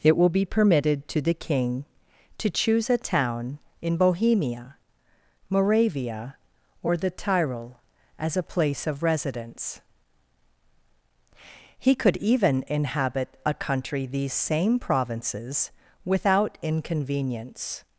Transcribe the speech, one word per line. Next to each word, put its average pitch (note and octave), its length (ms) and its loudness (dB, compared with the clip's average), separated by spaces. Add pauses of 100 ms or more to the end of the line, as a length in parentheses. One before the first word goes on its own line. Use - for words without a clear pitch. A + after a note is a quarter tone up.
It D#3 140 6
will F3 120 6
be F#3+ 160 2
permitted D3+ 640 2
to D3+ 120 -2
the D#3+ 120 0
king B2+ 520 -2 (520)
to - 120 -2
choose A3+ 400 0
a A#3+ 80 4
town B2+ 640 -2 (240)
in E3 160 0
Bohemia, F3 800 2 (760)
Moravia, D#3+ 840 0 (460)
or F3 140 0
the F3+ 140 -2
Tyrol, C3 720 -2 (380)
as D#3+ 180 -4
a F#3 60 0
place D3+ 440 -2
of C#3+ 160 -4
residence. C#3 760 -4 (2000)
He C4 160 4
could A3+ 240 2
even G3 500 2
inhabit C#3 600 -2 (160)
a D3+ 80 0
country C3+ 520 -2
these C#3 280 -4
same F#3 440 0
provinces B2 920 -4 (340)
without F#3+ 580 2
inconvenience. C#3 1200 -4 (140)